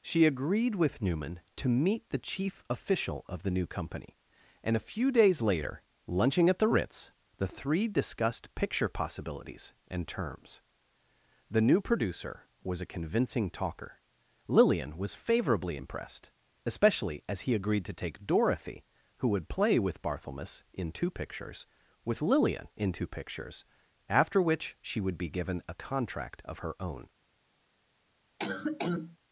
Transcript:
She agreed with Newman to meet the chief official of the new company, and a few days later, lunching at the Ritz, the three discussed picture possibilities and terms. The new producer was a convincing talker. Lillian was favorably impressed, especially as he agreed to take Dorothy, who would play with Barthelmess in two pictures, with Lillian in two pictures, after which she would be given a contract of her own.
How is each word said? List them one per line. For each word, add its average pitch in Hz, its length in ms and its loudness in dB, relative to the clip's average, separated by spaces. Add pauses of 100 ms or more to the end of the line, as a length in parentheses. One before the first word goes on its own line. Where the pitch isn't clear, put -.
She 165 240 6
agreed 175 500 2
with 170 260 2
Newman 85 400 0 (160)
to - 120 0
meet 165 400 2
the - 80 -4
chief - 520 -6
official - 600 -2
of 87 140 -6
the 98 80 0
new 90 160 2
company, - 500 -8 (460)
and 113 120 2
a - 120 -2
few 254 240 0
days 202 320 6
later, 90 400 0 (240)
lunching 123 420 4
at 185 80 2
the 214 100 2
Ritz, - 440 0 (260)
the 98 100 0
three 165 400 -2
discussed - 680 -2
picture - 340 0
possibilities - 840 -6 (140)
and 87 200 -4
terms. - 540 -8 (920)
The 110 100 4
new 143 200 6
producer 113 680 -2 (160)
was 90 180 -2
a 90 60 -6
convincing 95 640 0
talker. - 500 -6 (460)
Lillian 104 500 4
was 98 180 -2
favorably 113 600 0
impressed, - 560 -10 (340)
especially 107 600 2
as 101 140 -4
he 127 120 0
agreed 104 340 0
to 101 60 -8
take 92 340 -6
Dorothy, 185 580 0 (320)
who 131 120 -2
would 98 200 0
play 196 320 2
with 92 220 -2
Barthelmess 73 600 -6 (100)
in 82 200 -4
two - 180 -2
pictures, - 560 -10 (380)
with 117 160 -2
Lillian 185 560 2
in 98 160 2
two 87 140 -4
pictures, - 580 -10 (440)
after 147 320 4
which 160 400 0
she - 200 -4
would 92 160 0
be 85 120 -4
given 87 380 -2
a - 80 -8
contract 113 720 -6
of - 140 -10
her 82 220 -6
own. 78 280 -6 (2250)